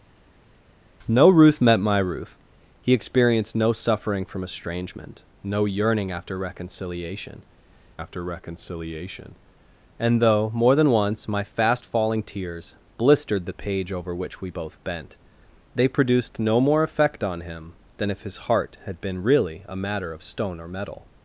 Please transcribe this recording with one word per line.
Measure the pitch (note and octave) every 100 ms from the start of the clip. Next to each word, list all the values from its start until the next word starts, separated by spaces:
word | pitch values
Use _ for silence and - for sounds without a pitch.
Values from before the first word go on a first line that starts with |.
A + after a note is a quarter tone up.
| _ _ _ _ _ _ _ _ _ _ -
No | A#2 E3
ruth | F3 D#3 D3
met | A#2+ A2
my | G#2 G2+
ruth. | F#2 E2 - - _ _ _ _
He | -
experienced | B2+ - B2+ A#2+ A#2 G#2+ A2+
no | A2
suffering | A2+ - G#2+ - G2+ F#2
from | G2
estrangement, | F2+ - F2 F2 F2+ - - - _ _
no | G2 G2+ G#2
yearning | G2 A2 G#2+ G2
after | F2+ - F#2
reconciliation | F#2 - F2+ - F2+ F2 E2+ G2+ - A2 - _ _ _ - -
after | E2 F#2
reconciliation; | F2 E2+ - E2+ - E2 E2 D#2+ F#2 - - - _ _ _ _ _ -
and | A#2 A#2
though, | A#2 G#2+ A2
more | A#2 A#2+
than | C#3 D3+
once, | A2+ G2+ G#2+ -
my | G2+
fast | G2+ - A2 A#2+
falling | - A#2 A2 A2
tears | - G2+ F2+ E2+ - - _ -
blistered | B2 D3 - G2+
the | F2+
page | - G2+ G2 F2+
over | F#2 E2+
which | F2 F#2 -
we | F#2+
both | F2 D#2+ - F#2
bent, | E2+ D2 - - - - - _
they | B2 C3
produced | - B2+ B2 - -
no | A2 A2+
more | C3+ D3+
effect | D#3 - D3 -
on | G2 F2
him | E2+ E2 E2 - _ -
than | G2+
if | F#2+
his | G#2 - -
heart | A2+ - - -
had | F2
been | G2 F#2
really | G2+ C#3+ F2+ D#2+ F#2+
a | F#2+
matter | G2 G#2 F2
of | D#2+
stone | - - G#2 E2+
or | E2+
metal. | F#2 G2+ - - _